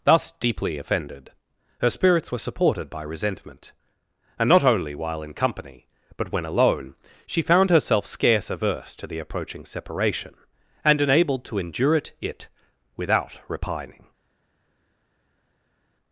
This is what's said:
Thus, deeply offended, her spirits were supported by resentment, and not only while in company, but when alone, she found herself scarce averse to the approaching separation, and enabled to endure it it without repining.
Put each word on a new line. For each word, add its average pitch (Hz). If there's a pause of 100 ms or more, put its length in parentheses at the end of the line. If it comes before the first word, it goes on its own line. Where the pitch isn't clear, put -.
Thus, 156
deeply 98
offended, 71 (480)
her 120
spirits 175
were 120
supported 110
by 78
resentment, 82 (640)
and 117
not 160
only 92
while 80
in 76
company, 73 (300)
but 92
when 85
alone, 80 (320)
she -
found 185
herself 131
scarce 113
averse 92
to -
the 80
approaching 80
separation, 90 (500)
and 147
enabled 139
to 107
endure 117
it -
it - (500)
without 92
repining. 78 (2000)